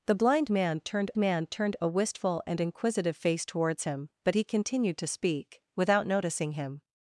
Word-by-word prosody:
The 215 - +5
blind 265 +9 +4
man 180 -6 +2
turned 200 +6 -2
man 185 -6 +2
turned 210 +5 -2
a 170 - +1
wistful 190 -1 0
and 170 0 -3
inquisitive 170 0 0
face 165 0 0
towards 165 -1 -1
him, 145 -1 -5 0.2
but 180 - +3
he 215 +1 +3
continued 215 -3 0
to 165 - -4
speak, 155 -2 -3 0.2
without 200 +2 +4
noticing 170 -5 0
him. 140 -2 -7
185 Hz, 180 wpm, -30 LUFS, 165-205 Hz, 0.2 s, The